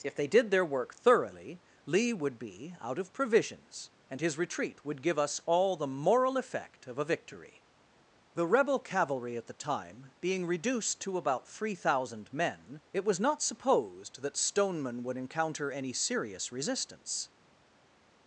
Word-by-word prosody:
If 140 Hz, -, -5 dB
they 145 Hz, -, -1 dB
did 215 Hz, -, +6 dB
their 185 Hz, -1 st, +5 dB
work 135 Hz, -6 st, -3 dB
thoroughly, 170 Hz, -, +3 dB, 0.2 s
Lee 210 Hz, +11 st, +3 dB
would 140 Hz, -, -3 dB
be 125 Hz, -, -12 dB
out -, -, -5 dB
of 190 Hz, 0 st, -6 dB
provisions, 275 Hz, +11 st, 0 dB, 0.2 s
and 130 Hz, 0 st, -9 dB
his 165 Hz, -2 st, 0 dB
retreat 175 Hz, -3 st, -3 dB
would 145 Hz, -2 st, -6 dB
give 170 Hz, +1 st, +1 dB
us 145 Hz, 0 st, 0 dB
all 180 Hz, +3 st, +4 dB
the 150 Hz, -2 st, -3 dB
moral 220 Hz, -, +3 dB
effect 255 Hz, 0 st, -6 dB
of -, -, -11 dB
a -, -, 0 dB
victory. -, -, -6 dB, 0.7 s
The 170 Hz, 0 st, +1 dB
rebel 275 Hz, +6 st, +5 dB
cavalry 140 Hz, -, -1 dB
at 115 Hz, -, -8 dB
the -, -, -12 dB
time 130 Hz, +10 st, -6 dB
being 180 Hz, 0 st, -1 dB
reduced 215 Hz, +6 st, 0 dB
to 190 Hz, -2 st, -3 dB
about 175 Hz, -, -1 dB
three 215 Hz, -2 st, -4 dB
thousand 125 Hz, -, -1 dB
men, 155 Hz, -1 st, -3 dB
it 195 Hz, +2 st, -1 dB
was 210 Hz, -4 st, +2 dB
not 295 Hz, +6 st, +2 dB
supposed 400 Hz, -5 st, 0 dB
that 140 Hz, -, -5 dB
Stoneman 150 Hz, -12 st, +1 dB
would 130 Hz, +1 st, -5 dB
encounter 150 Hz, +2 st, -3 dB
any 130 Hz, -2 st, -6 dB
serious 120 Hz, -, -1 dB
resistance. 245 Hz, -, -3 dB
170 Hz, 160 wpm, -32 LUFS, 135-200 Hz, 0.7 s, did